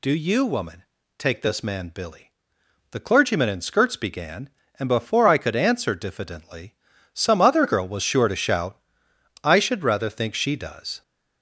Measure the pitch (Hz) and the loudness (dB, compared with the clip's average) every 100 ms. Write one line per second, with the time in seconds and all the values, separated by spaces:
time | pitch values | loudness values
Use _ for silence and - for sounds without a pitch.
0 | 131 160 156 226 262 123 82 87 _ _ | -2 -2 0 0 0 -2 -6 -14 _ _
1 | _ _ 139 120 - - 110 98 87 90 | _ _ -4 0 -2 -2 -6 -6 -8 -10
2 | 87 - _ _ _ _ _ _ _ - | -12 -14 _ _ _ _ _ _ _ -12
3 | - 247 277 185 117 95 - - 240 - | 4 4 4 2 0 -2 -2 0 0 0
4 | 101 90 80 85 139 _ _ _ 131 120 | -6 -6 -10 -12 -14 _ _ _ -2 -2
5 | - 226 220 151 123 113 190 240 - 98 | 2 4 4 4 2 0 0 0 -4 -4
6 | 98 - 95 82 - 82 92 _ _ _ | -8 -8 -12 -12 -16 -18 -18 _ _ _
7 | _ - - 202 214 311 269 101 92 101 | _ -4 0 6 6 4 2 0 -2 -6
8 | - 135 113 92 - 90 85 _ _ _ | -2 2 2 0 -2 -2 -2 _ _ _
9 | _ _ _ - 147 185 - 226 139 104 | _ _ _ -4 2 2 2 -2 0 0
10 | 110 - 113 - - 143 80 71 - - | -2 -4 -6 -4 -4 -4 -8 -12 -16 -16
11 | _ _ _ _ | _ _ _ _